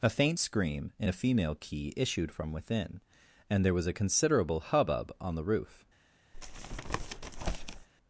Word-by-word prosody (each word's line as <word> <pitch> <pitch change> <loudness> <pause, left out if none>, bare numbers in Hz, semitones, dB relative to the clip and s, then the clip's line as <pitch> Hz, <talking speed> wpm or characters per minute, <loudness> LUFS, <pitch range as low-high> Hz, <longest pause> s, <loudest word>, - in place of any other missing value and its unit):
A 115 - +7
faint 150 +8 +3
scream 80 - 0
in 105 - +1
a 90 - +3
female 95 -6 +2
key 75 -1 -7
issued 95 - 0
from 80 - -6
within, 105 +8 -4 0.5
and 100 -2 +3
there 95 -2 +5
was 90 0 0
a 90 - +1
considerable 105 - +4
hubbub 80 0 +1
on 90 -3 -4
the 80 - -5
roof. - - -2
90 Hz, 140 wpm, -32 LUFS, 80-115 Hz, 0.5 s, A